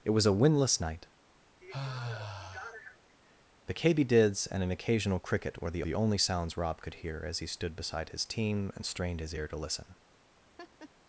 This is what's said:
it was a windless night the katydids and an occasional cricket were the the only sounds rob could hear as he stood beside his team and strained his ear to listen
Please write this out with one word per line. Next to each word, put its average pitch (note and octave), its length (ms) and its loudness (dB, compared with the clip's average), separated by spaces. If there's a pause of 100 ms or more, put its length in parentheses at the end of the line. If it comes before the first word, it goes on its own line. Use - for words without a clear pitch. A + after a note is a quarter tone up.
it G#2+ 80 0
was G#2+ 140 6
a G#2 80 8
windless C3+ 460 6
night D#2+ 280 -6 (2500)
the - 80 -8
katydids A#2+ 760 4
and F#2+ 140 -2
an F2+ 100 0
occasional G2 480 2
cricket - 420 -4
were E2+ 100 -4
the E2+ 120 -2
the D#2 120 0
only G#2 240 2
sounds F2 380 0
rob E2 260 -2
could - 140 -10
hear D#2+ 320 -8
as D#2+ 120 -6
he E2 60 -6
stood E2 300 -6
beside D#2+ 340 -6
his - 140 -6
team G#2 520 -2
and - 100 -10
strained F2 340 -4
his D#2+ 140 -6
ear D2+ 140 -6
to D#2 80 -8
listen D2+ 400 -8 (1120)